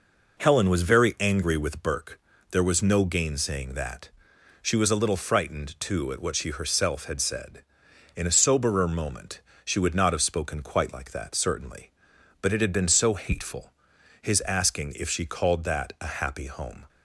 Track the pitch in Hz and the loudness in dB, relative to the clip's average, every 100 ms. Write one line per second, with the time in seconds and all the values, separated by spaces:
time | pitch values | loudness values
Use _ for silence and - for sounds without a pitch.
0 | _ _ _ _ 151 139 95 87 85 117 | _ _ _ _ 4 6 6 4 6 6
1 | 117 - 101 98 85 78 73 - 82 69 | 6 2 0 2 2 0 -2 -4 -4 -4
2 | - - _ _ _ 92 90 90 101 104 | -8 -20 _ _ _ 0 2 2 4 4
3 | 95 87 80 73 - 71 65 69 62 - | 2 0 -2 -4 -4 -4 -6 -8 -8 -10
4 | - _ _ _ - _ - 113 107 107 | -18 _ _ _ -20 _ -2 2 2 2
5 | 110 92 - 110 76 76 71 - - 92 | 2 0 0 0 0 -8 -10 -10 -4 -4
6 | 65 65 82 - 80 78 - - 90 71 | -4 -6 -4 -4 -6 -6 -2 0 0 -2
7 | - 73 - - - - _ _ _ - | -8 -4 -4 -4 -12 -20 _ _ _ -20
8 | - - 85 - - 135 120 98 87 82 | -16 -4 2 4 4 4 4 2 2 0
9 | 76 65 - - _ - - 101 90 90 | -4 -8 -14 -18 _ -16 -4 0 2 4
10 | 92 85 - 82 76 76 - - 71 - | 2 2 0 -2 -4 -8 -2 -2 -2 -6
11 | - - 53 - - 64 64 - - _ | -12 -12 -6 -2 -2 -2 -8 -16 -20 _
12 | _ _ _ _ 98 107 107 95 90 - | _ _ _ _ -2 0 0 0 2 4
13 | 117 98 - - - - - _ _ _ | 2 0 -4 -4 -4 -10 -14 _ _ _
14 | _ _ - 101 - 95 90 - 73 64 | _ _ 0 0 2 0 0 -2 -8 -6
15 | 80 - 85 - 90 85 82 76 64 - | -4 -4 -4 0 2 2 0 -4 -4 -8
16 | 76 - 69 69 69 - 65 - - _ | -8 -6 -6 -6 -10 -10 -12 -12 -20 _